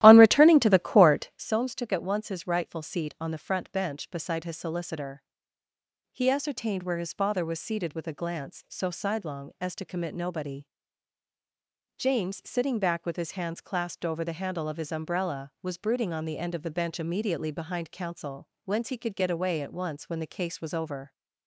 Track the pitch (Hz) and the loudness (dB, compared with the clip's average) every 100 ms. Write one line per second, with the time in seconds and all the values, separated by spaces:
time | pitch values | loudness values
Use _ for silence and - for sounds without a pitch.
0 | 214 226 226 - 311 311 226 185 - 214 | 12 12 12 10 10 10 6 4 6 6
1 | 165 147 - - - 220 254 - 233 185 | 8 6 -4 -14 -4 -2 -2 -6 -4 -4
2 | 180 208 - 185 - 175 170 165 - 175 | -2 -4 -4 -8 -2 -2 -2 -10 -6 -6
3 | 151 - 160 160 - 190 - 190 185 143 | -6 -6 -6 -6 -4 -6 -2 -4 -4 -6
4 | - 165 - 165 165 160 170 170 170 156 | -8 -8 -4 -6 -6 -8 -6 -6 -6 -8
5 | 139 135 _ _ _ _ _ _ _ _ | -8 -10 _ _ _ _ _ _ _ _
6 | _ - 254 277 294 254 226 196 175 170 | _ -2 0 0 -4 -4 -4 -4 -4 -4
7 | 170 - 202 202 165 165 - 220 175 160 | -6 -2 -2 0 -2 -6 -4 -4 -4 -6
8 | 156 143 170 170 139 - _ - 180 170 | -8 -6 -6 -6 -8 -14 _ -6 -6 -4
9 | 202 220 190 139 139 - 185 - 185 180 | -4 -4 -6 -10 -12 -8 -8 -8 -8 -6
10 | 165 165 175 165 143 139 - _ _ _ | -4 -4 -6 -4 -8 -10 -14 _ _ _
11 | _ _ _ _ _ _ _ _ _ _ | _ _ _ _ _ _ _ _ _ _
12 | 262 262 185 - - - 269 233 185 170 | -2 0 -2 -8 -6 -4 -2 -2 -2 -2
13 | 175 165 170 - 170 170 - 185 175 - | -4 -6 -6 -6 -6 -8 -6 -6 -6 -6
14 | 165 160 165 160 185 175 156 156 151 160 | -6 -4 -6 -4 -6 -4 -4 -6 -6 -6
15 | 160 180 185 139 139 _ 185 175 214 240 | -4 -2 -2 -6 -10 _ -8 -6 -4 -2
16 | 190 160 160 156 175 170 160 156 170 - | -2 -2 -4 -4 -6 -4 -6 -4 -4 -4
17 | 165 180 214 165 156 147 160 175 165 - | -4 -2 -2 -2 -4 -6 -6 -6 -8 -8
18 | 175 170 143 135 - _ - 214 233 247 | -10 -8 -10 -10 -16 _ -4 -4 -4 -6
19 | 226 - 185 170 185 165 143 170 180 156 | -6 -2 -2 0 -2 -2 -4 -6 -6 -6
20 | - 165 160 - 175 - 156 165 156 139 | -8 -8 -6 -6 -6 -6 -6 -4 -4 -8
21 | 131 _ _ _ | -10 _ _ _